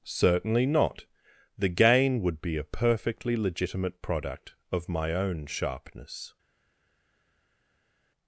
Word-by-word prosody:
Certainly 110 +7 +2
not. 150 +3 +1 0.5
The 100 - +1
gain 120 +6 +5
would 85 -3 -2
be 85 -3 -4
a 75 - -3
perfectly 120 +5 -1
legitimate 90 -2 -3
product - - -6 0.2
of 90 -1 -3
my 80 -2 -2
own 90 -4 -2
sharpness." 65 -2 -7
95 Hz, 100 wpm, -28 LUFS, 85-115 Hz, 0.5 s, gain